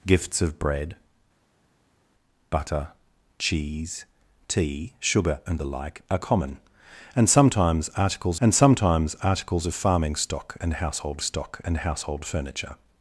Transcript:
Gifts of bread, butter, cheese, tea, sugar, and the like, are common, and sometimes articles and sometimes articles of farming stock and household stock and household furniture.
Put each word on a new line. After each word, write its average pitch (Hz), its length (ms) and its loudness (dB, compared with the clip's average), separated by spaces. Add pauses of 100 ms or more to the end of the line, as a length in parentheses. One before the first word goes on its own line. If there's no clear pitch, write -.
Gifts - 340 2
of 82 160 -2
bread, 73 380 -2 (1600)
butter, 73 380 -2 (500)
cheese, 78 680 -4 (400)
tea, 76 540 -2
sugar, 82 440 0
and 80 140 -2
the 76 60 -4
like, 69 380 -8 (100)
are 95 80 0
common, 71 400 -2 (560)
and 113 120 4
sometimes 90 680 4
articles 92 440 -2
and 110 120 4
sometimes 87 680 4
articles 90 440 0
of 82 80 -2
farming 82 440 0
stock - 440 -8
and 85 140 -2
household 73 480 -6
stock - 440 -8
and 87 140 -2
household 76 480 -6
furniture. - 520 -8 (240)